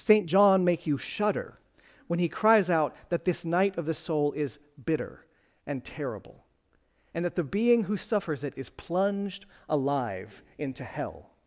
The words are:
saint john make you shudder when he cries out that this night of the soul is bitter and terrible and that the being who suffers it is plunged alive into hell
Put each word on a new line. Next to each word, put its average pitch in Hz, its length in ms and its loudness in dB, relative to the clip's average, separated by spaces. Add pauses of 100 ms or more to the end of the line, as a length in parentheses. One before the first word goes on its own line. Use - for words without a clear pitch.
saint 208 240 4
john 190 400 6
make 175 220 0
you 143 120 0
shudder 185 600 -4 (480)
when 170 120 0
he 175 80 2
cries 214 420 4
out 156 260 2 (140)
that 170 160 -2
this - 180 0
night 185 340 0
of 156 80 -4
the 156 80 -2
soul 147 380 0
is 143 260 -4 (280)
bitter 135 400 -2 (400)
and 135 180 -6
terrible - 640 -8 (680)
and 175 120 -2
that 170 100 -4
the 170 80 0
being 226 400 2
who 190 140 -2
suffers 156 460 -2
it 143 120 -6
is 131 140 -8
plunged 196 760 -4 (220)
alive 131 760 -2 (140)
into 135 260 -6
hell 90 480 -8 (160)